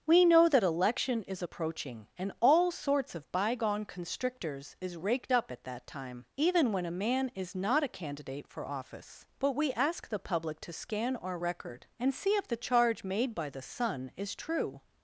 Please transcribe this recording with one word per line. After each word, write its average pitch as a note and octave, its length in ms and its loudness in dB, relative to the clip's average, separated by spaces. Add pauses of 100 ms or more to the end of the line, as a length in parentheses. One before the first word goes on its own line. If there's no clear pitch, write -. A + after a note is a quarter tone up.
We F4+ 180 8
know E4+ 240 8
that C4 140 6
election F#3+ 600 2
is F#3+ 200 -4
approaching, D3 680 -6 (100)
and F#3+ 220 -2
all E4+ 320 6
sorts C#4 460 -2
of - 160 -10
bygone G#3+ 520 0
constrictors E3+ 920 -6
is F3+ 180 -6
raked G#3+ 360 -2
up B3 180 2
at B2 140 -10
that B2+ 240 -8
time, B2+ 380 -10 (100)
even D#4 360 2
when F3+ 140 0
a F3 140 -2
man B3+ 340 0
is F#3+ 220 -6
not G#3+ 260 2
a - 120 -4
candidate C#3+ 540 -8
for C#3+ 200 -8
office, - 580 -10 (140)
but C4+ 160 0
we D4 180 0
ask D4 360 -2
the G3+ 100 -2
public D#3+ 420 -4
to E3+ 120 -10
scan A#3 420 -4
our F3+ 240 -6
record E3+ 500 -6 (100)
and C4 160 2
see - 180 -2
if G#4 180 0
the A#3 80 0
charge A#3+ 480 2
made G#3 300 -2
by D3+ 140 -4
the C3 140 -8
Sun C#3 540 -4
is G3 180 -6
true. F#3 460 -4 (240)